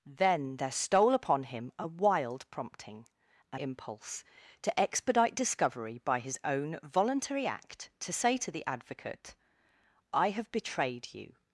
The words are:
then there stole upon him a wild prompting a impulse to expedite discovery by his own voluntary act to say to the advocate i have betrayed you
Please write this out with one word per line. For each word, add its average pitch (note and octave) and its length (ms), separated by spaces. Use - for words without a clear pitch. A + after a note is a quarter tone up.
then C#3+ 520
there C3 140
stole G#3 420
upon D3+ 300
him B2 340
a E3+ 100
wild E3 640
prompting A2+ 580
a C3+ 60
impulse C3 680
to - 160
expedite A#3 560
discovery A#2+ 640
by B2+ 200
his B2+ 240
own C#3+ 380
voluntary B3+ 640
act - 540
to - 140
say B3+ 260
to - 120
the D#3 140
advocate - 680
i F#3 200
have G#3 200
betrayed C3 640
you G#2 220